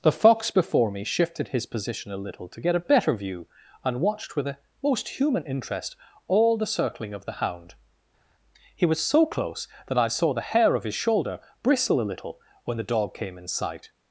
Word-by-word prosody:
The 155 - +7
fox 225 +5 +6
before 140 - +3
me 100 0 -6
shifted 170 +8 0
his 125 -3 -2
position 110 -2 -5
a - - -4
little 100 -2 -9
to - - -14
get 175 +1 +2
a 175 0 -2
better 280 -6 +6
view 95 -6 -6 0.4
and 130 0 -1
watched 210 -4 -1
with 140 -1 0
a 140 0 -4 0.2
most 275 -4 -1
human 275 -2 +2
interest 135 - -5 0.3
all 225 +4 +5
the 215 -1 -1
circling 105 -2 -2
of 100 - -9
the - - -8
hound. 85 0 -4 1.0
He - - +3
was 160 -1 +2
so 310 - +6
close 320 - -4 0.2
that - - 0
I - - +4
saw - - +2
the - - -3
hair - - +4
of - - -1
his - - -4
shoulder 225 -2 0 0.2
bristle 255 - +4
a 105 -3 -2
little 95 - -9 0.3
when 120 -1 -3
the 115 - -3
dog 110 -1 -1
came 90 -2 -7
in 90 0 -16
sight. 85 - -4
140 Hz, 205 wpm, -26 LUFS, -, 1.0 s, The